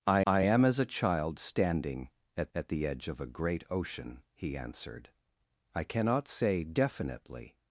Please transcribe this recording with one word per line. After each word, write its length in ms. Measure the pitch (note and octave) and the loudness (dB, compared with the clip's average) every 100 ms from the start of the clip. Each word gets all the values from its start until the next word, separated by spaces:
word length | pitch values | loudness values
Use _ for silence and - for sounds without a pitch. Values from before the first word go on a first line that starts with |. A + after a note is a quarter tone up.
| - | 6
"I 140 | G2 G2 | 4 6
I 140 | F#2+ | 4
am 240 | G2 A#2 | 6 6
as 140 | C3 B2+ | 6 4
a 80 | C3 | -2
child 520 | - G#2 E2+ D#2 D#2 | 0 2 2 0 -4
standing 720 | - - F#2 E2 C#2+ C2 C2 _ _ - | -4 0 2 2 0 -6 -10 _ _ -8
at 160 | D#2 | -4
at 160 | E2+ D2 | -6 -4
the 180 | D#2 D2 | -2 -2
edge 220 | C2+ E2+ | -4 -8
of 120 | C2+ | -8
a 60 | C2 | -10
great 380 | C2 E2+ E2+ - | -4 -2 -2 -4
ocean," 520 | F#2 E2+ - B1 B1 _ | -4 -4 -8 -12 -14 _
he 220 | _ D#2+ C#2 | _ -8 -6
answered. 520 | A#1+ - - A#1 - _ _ _ _ _ _ | -8 -10 -12 -14 -18 _ _ _ _ _ _
"I 80 | E2+ | -6
cannot 460 | E2 A#2 A2 C3 - | -4 0 2 0 -2
say 340 | - A2 F#2 | 0 2 2
definitely. 920 | D#2+ E2 C3+ - C#2+ A#1+ - B1 A#1 _ _ | 0 0 0 0 -6 -6 -12 -14 -14 _ _